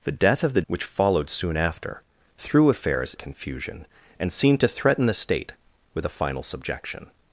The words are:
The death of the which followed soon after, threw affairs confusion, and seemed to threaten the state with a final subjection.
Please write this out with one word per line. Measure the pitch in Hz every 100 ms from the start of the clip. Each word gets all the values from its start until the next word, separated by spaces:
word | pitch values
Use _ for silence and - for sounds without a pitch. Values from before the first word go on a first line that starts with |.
The | -
death | 139 196 147
of | 156
the | 117 82
which | 87
followed | - - 101 87 73
soon | - 87
after, | 78 82 - - - _ _ _ -
threw | - 147 151
affairs | 120 - 65 65
confusion, | - 69 - - 65 - - 78 _ _ _
and | 92
seemed | - 139 139
to | 120
threaten | - 139 -
the | 123
state | 104 - 76 - - _ _ _
with | -
a | 82
final | - 71 67
subjection. | - 71 65 64 - - - _ _